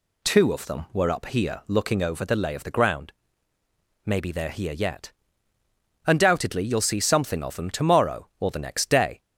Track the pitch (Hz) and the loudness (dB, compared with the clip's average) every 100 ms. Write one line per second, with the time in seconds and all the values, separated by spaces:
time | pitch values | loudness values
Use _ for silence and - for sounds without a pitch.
0 | _ _ - 208 147 76 - 71 80 98 | _ _ 4 4 4 0 -6 -10 -6 0
1 | 85 82 - 123 82 - - 104 - 104 | 0 0 -2 -2 -2 -4 0 0 2 0
2 | 85 80 95 110 87 73 - - 117 73 | 0 -4 -2 -2 -2 -4 -4 2 2 0
3 | 76 _ _ _ _ _ _ _ _ _ | -10 _ _ _ _ _ _ _ _ _
4 | - 98 90 82 80 104 87 76 98 73 | -2 -2 -2 -6 -6 -6 -6 -4 -6 -6
5 | - _ _ _ _ _ _ _ _ _ | -20 _ _ _ _ _ _ _ _ _
6 | - 160 190 175 98 92 107 113 - 104 | 0 4 4 2 -2 -2 0 0 0 -2
7 | - 156 143 87 67 - 87 - 156 170 | 2 2 0 -4 -6 -8 -8 -2 4 4
8 | 87 60 - _ 95 80 67 - - 139 | 4 -4 -14 _ -4 -4 -6 -6 2 2
9 | 82 62 _ | 2 -4 _